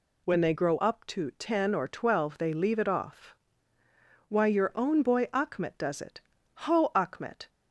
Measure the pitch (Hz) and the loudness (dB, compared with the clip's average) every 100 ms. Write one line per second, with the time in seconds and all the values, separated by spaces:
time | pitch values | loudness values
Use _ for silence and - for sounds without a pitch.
0 | _ _ - 175 165 160 175 160 208 - | _ _ 0 2 2 2 0 2 0 -2
1 | - - 147 _ - 214 196 185 131 - | -10 -6 -6 _ -6 -2 0 -2 -4 -2
2 | 233 196 151 - 165 156 196 220 196 175 | 0 2 0 -2 -4 0 0 0 0 -2
3 | 117 - - - _ _ _ _ _ _ | -4 -14 -20 -20 _ _ _ _ _ _
4 | _ _ _ 208 214 202 196 - 262 311 | _ _ _ 2 2 4 0 0 0 2
5 | 247 247 247 262 302 - 175 _ 143 143 | 4 2 0 -2 -4 -4 -8 _ -6 -6
6 | - - _ _ _ - - 330 311 - | -12 -16 _ _ _ -12 0 2 4 0
7 | 175 - 139 - - _ _ | -2 -6 -14 -14 -20 _ _